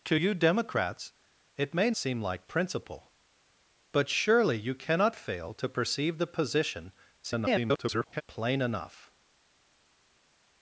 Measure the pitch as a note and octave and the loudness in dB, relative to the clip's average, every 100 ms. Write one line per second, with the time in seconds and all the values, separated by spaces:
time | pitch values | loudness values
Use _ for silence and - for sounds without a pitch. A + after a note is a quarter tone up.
0 | - D#3 F3+ F#3+ D#3+ G3+ A#3 A#2 F2+ - | 2 2 2 4 4 4 0 0 0 -4
1 | - _ _ _ _ - C#3 E3 A3+ A3+ | -14 _ _ _ _ -6 -2 0 0 0
2 | C3+ A#2+ G2+ F#2 - D#3+ - - - D2+ | -2 -2 -2 -4 -4 -2 -2 -4 -8 -14
3 | - _ _ _ _ _ _ _ _ C#3+ | -16 _ _ _ _ _ _ _ _ 0
4 | C#3 - - A#3 G3+ A2+ A2 C3 - E3 | 2 0 4 4 4 2 -2 -6 0 2
5 | G3+ - - F#2 E2 A2+ B2 - A#2 - | 2 0 -6 -6 -6 -6 -4 -2 -2 0
6 | D3+ D#3+ E3+ - C3 D3+ D#3 - E2+ _ | -2 -2 -4 -2 0 0 0 -6 -14 _
7 | - _ - A#2 A2 B2 A2+ G#2+ A#2 A2 | -20 _ -6 -2 0 0 2 0 0 -2
8 | - - - - A#2 C3+ B2 G#2 D2+ - | -4 -8 -10 -4 -2 0 0 -2 -6 -14
9 | - _ _ _ _ _ _ _ _ _ | -20 _ _ _ _ _ _ _ _ _
10 | _ _ _ _ _ _ | _ _ _ _ _ _